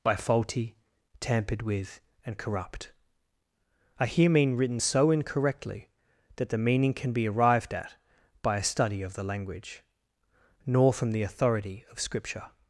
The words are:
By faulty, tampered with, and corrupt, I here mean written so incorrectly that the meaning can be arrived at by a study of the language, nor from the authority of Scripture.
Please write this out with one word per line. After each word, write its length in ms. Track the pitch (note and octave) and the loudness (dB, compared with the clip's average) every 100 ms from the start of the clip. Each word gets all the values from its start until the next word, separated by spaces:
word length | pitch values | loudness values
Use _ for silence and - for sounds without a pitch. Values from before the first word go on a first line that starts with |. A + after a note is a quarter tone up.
By 120 | A#2 | 2
faulty, 600 | G2+ - A#2 G#2+ B2+ A2+ _ _ _ _ - | 0 4 2 2 -4 -6 _ _ _ _ -10
tampered 420 | - A#2 G#2+ A2 | 0 0 0 -4
with, 400 | A2 G2+ F#2+ - _ _ | -2 -4 -4 -14 _ _
and 120 | - G#2 | -10 -8
corrupt, 540 | - G2 F2+ - - _ _ _ _ _ _ _ _ _ _ - | -4 -4 -6 -12 -16 _ _ _ _ _ _ _ _ _ _ -4
I 60 | |
here 260 | A#2+ - E3+ | -2 4 6
mean 240 | D#3+ C#3 | 6 4
written 260 | B2 B2+ A#2+ | 2 0 0
so 320 | - C3 D#3 | 0 2 4
incorrectly 760 | D#3 D3 C#3+ C#3 - - G2+ - _ _ _ _ - | 2 0 -2 -2 -2 -10 -12 -14 _ _ _ _ -8
that 140 | B2+ | -4
the 80 | A2+ | 0
meaning 340 | A2+ B2+ C3+ | 2 2 2
can 200 | C3 B2+ | 0 -4
be 160 | A#2+ A2 | -2 -2
arrived 440 | G#2+ A#2+ A#2+ - | 2 4 4 0
at 240 | F2 - - _ _ _ _ | -10 -10 -18 _ _ _ _
by 160 | A2+ G#2 | -2 0
a 60 | |
study 380 | F#2+ - A2+ G2+ | -2 0 -2 -2
of 120 | F#2+ | -8
the 100 | G2 | -6
language, 600 | G2 G2+ F#2+ F2 - - _ _ _ _ _ _ _ _ - | -6 -6 -8 -12 -14 -20 _ _ _ _ _ _ _ _ 0
nor 260 | B2+ C3 | 4 4
from 200 | - A#2 | 4 -2
the 100 | A2 | -2
authority 640 | G2+ - B2+ A2 G2+ F#2+ - | -4 0 0 0 -4 -14 -16
of 100 | - | -12
Scripture. 500 | - A#2 - G2+ - _ | -6 -6 -8 -12 -12 _